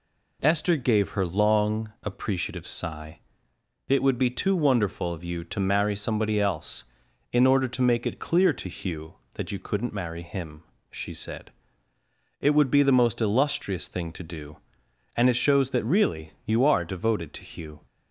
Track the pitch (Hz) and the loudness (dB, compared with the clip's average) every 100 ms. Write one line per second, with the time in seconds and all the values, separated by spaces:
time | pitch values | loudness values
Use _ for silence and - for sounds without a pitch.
0 | _ _ _ _ 147 165 - 156 123 107 | _ _ _ _ 0 2 2 2 4 4
1 | 95 - 90 92 104 107 107 107 110 _ | 2 0 0 2 4 4 2 0 -4 _
2 | 104 - - 92 - 85 - - 85 78 | -8 -6 -4 -2 -4 -8 -6 -4 -4 -6
3 | 78 80 _ _ _ _ _ _ - 135 | -10 -14 _ _ _ _ _ _ -2 2
4 | 135 120 123 123 190 185 147 123 101 - | 2 2 -2 0 0 2 4 4 2 0
5 | 90 82 85 87 82 - 98 101 104 101 | -4 -4 -4 -6 -4 -2 0 2 0 -2
6 | - 107 107 107 101 80 - - - _ | -2 -2 0 0 0 -2 -6 -10 -12 _
7 | _ _ _ 123 131 135 127 - 123 120 | _ _ _ 2 4 4 0 0 2 2
8 | 123 110 - 170 185 135 92 - 92 80 | -2 -6 0 2 2 0 -8 -6 -4 -4
9 | 78 - _ - 90 95 - 104 113 104 | -8 -16 _ -8 -6 -6 -2 -2 -2 -4
10 | 85 82 85 98 80 76 _ _ _ - | -6 -6 -6 -6 -6 -12 _ _ _ -12
11 | - 82 - 76 - _ _ _ _ _ | -10 -8 -8 -10 -12 _ _ _ _ _
12 | _ _ _ _ 143 151 139 143 139 127 | _ _ _ _ 2 2 4 4 4 4
13 | 120 - 107 113 143 - - 90 - 92 | 2 2 0 2 0 -2 -4 -6 -4 -4
14 | 82 - 82 82 73 76 _ _ _ _ | -6 -6 -8 -8 -10 -14 _ _ _ _
15 | _ - 123 120 - 139 135 123 107 190 | _ 0 2 2 2 2 2 0 0 2
16 | 165 80 80 _ - 113 139 110 85 92 | 2 -2 -12 _ 0 2 4 2 0 -2
17 | 113 104 82 - - - 78 76 _ _ | 0 0 -4 -10 -14 -10 -10 -12 _ _
18 | _ | _